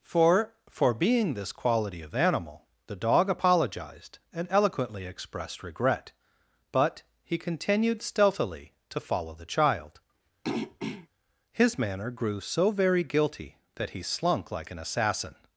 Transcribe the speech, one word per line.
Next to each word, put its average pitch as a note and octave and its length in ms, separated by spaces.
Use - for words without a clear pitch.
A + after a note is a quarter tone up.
For F3 520
for B2+ 260
being G3+ 400
this G2+ 180
quality G#2+ 500
of D#2 140
animal A#2 500
the G#2 80
dog C3 340
apologized D3+ 920
and F3 160
eloquently B2 560
expressed - 580
regret, G#2+ 480
but C3+ 320
he E3+ 140
continued G#3+ 640
stealthily G#2 720
to - 100
follow E2 340
the E2 120
child. G#2+ 560
His A#3 280
manner G2+ 320
grew G#2+ 280
so F#3 320
very F#3 320
guilty C#3+ 540
that A2 160
he F#2 100
slunk D#3 500
like D#2+ 180
an E2+ 100
assassin. G2+ 580